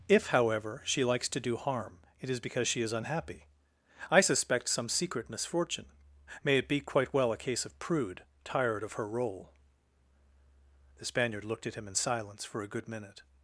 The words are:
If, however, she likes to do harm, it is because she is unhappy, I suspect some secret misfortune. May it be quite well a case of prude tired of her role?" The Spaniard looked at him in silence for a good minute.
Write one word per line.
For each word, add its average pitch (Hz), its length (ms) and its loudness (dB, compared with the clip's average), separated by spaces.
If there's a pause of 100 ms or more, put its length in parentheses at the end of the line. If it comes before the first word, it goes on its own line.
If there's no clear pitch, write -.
If, 208 200 8
however, 110 560 2
she - 200 0
likes 123 260 2
to - 100 -2
do 120 180 -2
harm, 104 420 -4 (200)
it 131 100 -8
is 127 100 -2
because 120 280 -2
she - 140 0
is 113 120 -2
unhappy, 120 540 -6 (600)
I 175 120 10
suspect 131 480 2
some 120 200 -2
secret - 400 -2
misfortune. - 580 -4 (560)
May 139 160 4
it 120 100 0
be 143 120 2
quite - 320 2
well 127 200 4
a 104 40 0
case - 280 -2
of - 140 -14
prude 123 440 -2 (220)
tired 117 380 0
of 104 120 -8
her 113 120 -2
role?" 104 460 -4 (1500)
The - 60 -14
Spaniard 113 400 0
looked 110 220 -6
at 110 80 -6
him 107 140 -10
in 98 60 -12
silence 107 500 -2
for 113 180 -6
a 101 60 -8
good 113 200 -6
minute. 104 340 -12 (220)